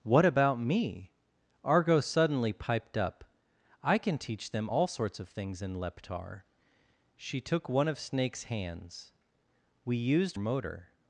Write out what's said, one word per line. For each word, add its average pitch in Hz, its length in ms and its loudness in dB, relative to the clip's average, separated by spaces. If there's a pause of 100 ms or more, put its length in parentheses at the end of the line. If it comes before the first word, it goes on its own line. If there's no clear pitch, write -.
"What 135 220 6
about 139 340 4
me?" 117 520 -2 (520)
Argo 160 360 4
suddenly 139 540 2
piped - 440 -4
up. 92 260 -2 (600)
"I 165 140 2
can 185 200 -2
teach - 340 -8
them 107 180 -2
all 151 200 0
sorts - 320 -4
of 98 80 -10
things 98 340 -8
in 92 140 -6
Leptar." 90 680 -8 (720)
She - 260 -6
took - 260 -2
one 139 200 2
of 147 120 -4
Snake's - 440 -2
hands. 87 680 -6 (720)
"We 123 140 0
used 143 400 2
motor." 101 540 -4 (180)